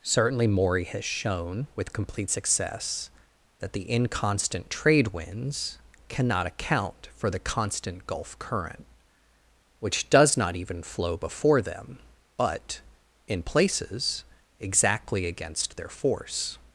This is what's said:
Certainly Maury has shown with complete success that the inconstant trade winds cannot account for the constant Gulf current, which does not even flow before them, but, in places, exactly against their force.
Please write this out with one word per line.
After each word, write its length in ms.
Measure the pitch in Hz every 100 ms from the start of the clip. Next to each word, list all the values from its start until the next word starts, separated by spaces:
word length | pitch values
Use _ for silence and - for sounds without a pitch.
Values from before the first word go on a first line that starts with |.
Certainly 460 | - - 117 131 117
Maury 380 | 98 92 90
has 200 | 87 -
shown 600 | - - 110 92 85 98 143
with 180 | - 95
complete 380 | - 98 - 98
success 800 | - - - 90 - - - - - _ _ _ _
that 120 | 98
the 100 | 101
inconstant 880 | 90 120 123 - 104 101 - 87 -
trade 400 | - 151 151 113
winds 720 | 87 80 104 131 - - - - - -
cannot 380 | - 127 92 90
account 640 | - - 143 98 - -
for 160 | - 104
the 80 | 90
constant 680 | - - 104 - - 90 -
Gulf 320 | 78 - -
current, 480 | - 110 80 - - - _ _ _ _ _ _ _ _
which 300 | 104 - -
does 260 | 139 147 -
not 180 | 87
even 280 | 90 90 87
flow 340 | - - 87 82
before 460 | - - 151 143
them, 360 | 101 90 - 127 - _ _ -
but, 460 | 117 78 - - - - _ _ -
in 160 | 95
places, 840 | - 147 190 - - 110 - - - - _ _
exactly 680 | 98 - 104 104 - 104 87
against 500 | 85 80 78 - -
their 120 | 82
force. 720 | - 139 107 - - - - -